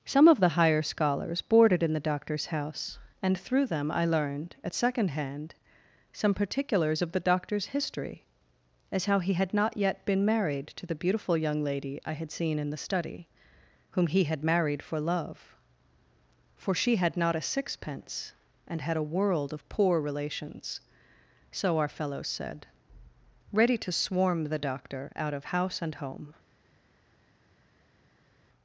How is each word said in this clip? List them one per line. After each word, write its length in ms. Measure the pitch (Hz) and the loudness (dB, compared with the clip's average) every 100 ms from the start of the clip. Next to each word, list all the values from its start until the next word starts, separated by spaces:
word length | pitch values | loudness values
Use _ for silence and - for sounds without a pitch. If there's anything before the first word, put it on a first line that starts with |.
Some 220 | - 269 320 | 2 8 8
of 120 | 254 | 10
the 100 | 180 | 4
higher 320 | 151 165 156 | 6 4 4
scholars 600 | 151 - 147 147 165 175 | 0 0 0 0 -2 -6
boarded 420 | - 226 226 175 | 4 6 8 6
in 100 | 165 | 2
the 60 | 156 | 0
Doctor's 480 | 156 147 - 151 - | 0 -4 -4 -6 -2
house, 500 | 156 147 - - - - _ | -4 -4 -8 -12 -14 -20 _
and 160 | 185 185 | 0 0
through 300 | - 262 262 | 0 0 2
them 240 | 156 147 | 0 0
I 140 | 160 | 0
learned, 500 | 170 160 143 143 165 - | 2 2 0 -4 -8 -8
at 100 | 175 | -8
second 380 | - 240 247 190 | 0 0 2 0
hand, 440 | 143 139 143 156 - _ - _ _ _ | 0 -4 -6 -10 -14 _ -20 _ _ _
some 220 | - 208 | -2 0
particulars 680 | 196 202 - 277 190 156 156 | 2 -2 -2 0 2 2 0
of 100 | 170 | 0
the 80 | 185 | 0
Doctor's 480 | 180 180 - 208 - | 2 0 0 -6 -2
history 560 | 285 - - 139 - _ _ _ _ _ _ _ | -4 -4 -6 -8 -10 _ _ _ _ _ _ _
as, 140 | 190 | -2
how 140 | 202 202 | 2 2
he 140 | 175 | 2
had 200 | 175 190 | 0 2
not 240 | 208 214 - | 2 0 0
yet 280 | 196 - | -2 0
been 200 | - 196 | 0 2
married 420 | 202 226 180 139 147 | 2 2 0 -2 -6
to 100 | - | -12
the 100 | 170 | -6
beautiful 420 | 156 175 208 - 165 | -2 0 0 0 0
young 260 | 156 151 | 2 0
lady 380 | 147 139 139 135 | 0 -2 -4 -8
I 60 | - | -6
had 200 | 151 160 | -6 -8
seen 280 | - 165 151 | -2 0 0
in 120 | 147 | -2
the 60 | 151 | -6
study, 500 | - 185 147 - - _ - - - _ _ | -2 -2 -2 -10 -16 _ -20 -20 -20 _ _
whom 160 | - 170 | 0 2
he 180 | 185 | 4
had 180 | 151 156 | 2 0
married 400 | 156 170 156 143 | 0 2 0 -2
for 160 | - 160 | -4 -4
love; 560 | 156 175 151 - - _ _ _ _ _ _ _ _ _ _ _ | 0 -2 -2 -10 -18 _ _ _ _ _ _ _ _ _ _ _
for 180 | - | -4
she 220 | 185 247 214 | 0 2 2
had 180 | 175 | 2
not 220 | 175 170 160 | 2 0 0
a 40 | |
sixpence, 920 | - 277 269 - - 139 - - - _ _ _ - | -2 -4 -4 -10 -8 -10 -10 -12 -12 _ _ _ -8
and 140 | 165 | -6
had 160 | 135 160 | -2 -2
a 60 | |
world 500 | 151 170 202 165 143 | -2 0 2 0 -2
of 140 | 151 _ | -8 _
poor 320 | - 190 170 | 2 4 4
relations 800 | 147 143 147 - 147 - - - _ _ _ - _ _ _ | 0 -4 -4 -6 -10 -10 -12 -12 _ _ _ -20 _ _ _
(so 260 | - 185 160 | -4 0 2
our 100 | 147 | 0
fellows 400 | - 147 139 143 | -2 -6 -4 -8
said) 380 | - - 151 - _ _ - - _ - _ - | -8 -8 -10 -16 _ _ -20 -20 _ -20 _ -4
ready 240 | 202 233 233 | 2 2 2
to 140 | - | -2
swarm 540 | - - 185 185 170 | -6 -2 0 2 0
the 140 | 151 151 | -2 -2
Doctor 520 | 143 131 - 131 139 | -4 -6 -8 -10 -10
out 200 | - 151 | -6 -4
of 100 | 143 | -4
house 340 | - 180 185 - | -4 -2 -2 -4
and 160 | 160 | -6
home. 380 | 151 139 135 147 - _ _ _ _ _ _ _ _ _ _ _ _ _ _ _ _ _ _ _ _ _ _ | -6 -8 -8 -14 -18 _ _ _ _ _ _ _ _ _ _ _ _ _ _ _ _ _ _ _ _ _ _